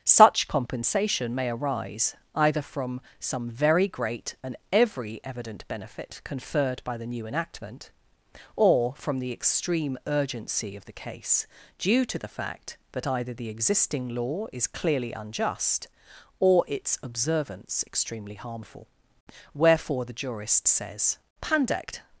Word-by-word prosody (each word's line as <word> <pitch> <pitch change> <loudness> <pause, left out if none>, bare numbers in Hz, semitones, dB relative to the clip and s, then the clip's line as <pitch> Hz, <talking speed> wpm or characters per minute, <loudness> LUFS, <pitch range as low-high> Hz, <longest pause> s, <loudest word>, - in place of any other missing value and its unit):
Such - - +10
compensation 125 - 0
may 130 -1 -1
arise 120 -3 -1 0.2
either 155 0 +3
from 130 -3 -6 0.2
some 120 -2 -4
very 155 +10 +4
great 120 - -5
and 130 -1 -7 0.2
every 135 - +2
evident 120 -5 -10
benefit - - -10
conferred 135 -1 -2
by 125 -1 -5
the 115 - -9
new 120 -2 -7
enactment; 165 +8 -7 0.6
or 120 +2 +4
from 140 -3 -3
the 125 -1 -4
extreme 155 +2 +1
urgency 125 -7 -2
of 100 - -14
the - - -17
case, - - 0 0.3
due 235 +8 +3
to - - -4
the - - -10
fact - - -8
that - - -5
either 125 -3 -2
the 115 -1 -8
existing 125 - +2
law 125 - -4
is 125 -2 +1
clearly 135 -8 -2
unjust, 110 0 -1 0.5
or 185 -2 +6
its 140 - -1
observance 140 +5 -2
extremely 105 -2 -3
harmful. 115 0 -12 0.7
Wherefore 155 -3 +4
the 125 - -11
Jurist 115 -3 +1
says - - +3 0.2
Pandect 310 -5 0
125 Hz, 130 wpm, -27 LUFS, 120-150 Hz, 0.7 s, Such